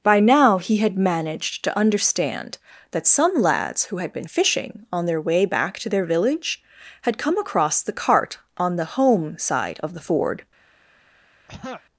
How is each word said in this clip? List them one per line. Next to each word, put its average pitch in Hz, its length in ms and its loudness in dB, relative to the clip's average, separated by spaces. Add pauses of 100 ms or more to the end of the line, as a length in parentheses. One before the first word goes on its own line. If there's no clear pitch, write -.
By 208 160 6
now 233 380 6
he 208 200 0
had 202 200 0
managed 165 640 -2
to - 140 -2
understand 185 800 0 (320)
that 170 180 -2
some 349 280 2
lads 175 500 0
who 190 120 -6
had 180 140 -6
been - 160 -10
fishing, - 680 -2
on 175 140 -2
their 165 140 0
way 165 240 2
back 185 360 -2
to 208 100 -6
their 196 160 0
village 202 560 -2 (400)
had 226 160 -2
come 349 200 -2
across 156 440 0
the - 100 -6
cart - 460 0 (200)
on 180 180 0
the 165 200 -4
home 185 420 2
side 113 440 -4
of 156 120 -6
the 165 80 -14
ford. - 460 -2 (1500)